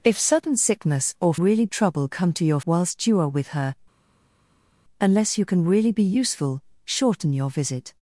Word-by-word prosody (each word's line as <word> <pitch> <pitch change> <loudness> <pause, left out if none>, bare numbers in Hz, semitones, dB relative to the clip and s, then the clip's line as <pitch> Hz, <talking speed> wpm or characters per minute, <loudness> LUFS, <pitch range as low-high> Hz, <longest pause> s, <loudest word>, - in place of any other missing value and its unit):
If 230 -4 +4
sudden 310 +1 +2
sickness 160 - +1
or 170 -3 +2
really 215 +6 +3
trouble 170 -10 -1
come 175 0 -1
to 170 - -3
your 150 -2 +2
whilst 170 +4 -1
you 215 -5 +3
are 155 - 0
with 140 -1 -4
her, 135 -3 -4 1.3
unless 210 +3 +2
you 205 - +1
can 180 -3 +1
really 215 +6 +3
be 215 - 0
useful, 185 - -1 0.2
shorten 215 - 0
your 135 0 -3
visit. 135 -4 -5
180 Hz, 170 wpm, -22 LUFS, 145-215 Hz, 1.3 s, If